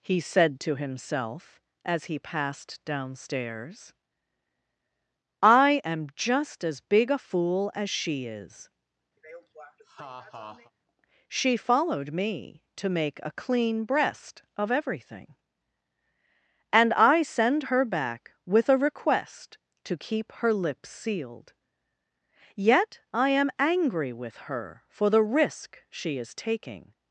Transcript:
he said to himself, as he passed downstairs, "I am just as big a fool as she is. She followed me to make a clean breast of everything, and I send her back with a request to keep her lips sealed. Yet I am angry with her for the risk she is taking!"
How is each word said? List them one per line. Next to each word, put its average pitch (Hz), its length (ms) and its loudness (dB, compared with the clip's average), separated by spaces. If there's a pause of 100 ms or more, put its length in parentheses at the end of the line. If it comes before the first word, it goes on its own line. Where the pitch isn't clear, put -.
he 185 180 0
said 156 400 2
to 151 160 -2
himself, 131 840 -8 (240)
as 175 200 -4
he 151 140 -6
passed - 680 -6
downstairs, 131 1080 -8 (1500)
"I 269 420 8
am 156 320 -4
just 269 480 -2
as 156 180 -4
big 226 300 4
a 285 60 2
fool 185 560 -2
as 202 160 -6
she 139 360 -4
is. 107 440 -12 (2500)
She 254 300 0
followed 226 560 0
me 180 500 -6 (120)
to 196 140 -4
make 160 340 -2
a 151 80 -6
clean 226 540 -2
breast - 580 -2 (140)
of 208 140 -2
everything, 233 640 -6 (1400)
and 226 220 6
I 294 300 6
send 269 420 0
her 254 200 2
back 139 480 -6 (120)
with 220 240 4
a 269 80 6
request - 800 -2 (260)
to 170 140 -4
keep - 360 -6
her 226 200 0
lips 175 360 -4
sealed. 139 640 -8 (1000)
Yet 240 460 2 (140)
I 262 160 2
am 277 280 2
angry 262 560 0
with 117 220 -10 (120)
her 110 400 -8
for 208 220 0
the 220 140 6
risk 220 640 -2
she 147 280 -6
is 120 160 -8
taking!" 123 600 -8 (160)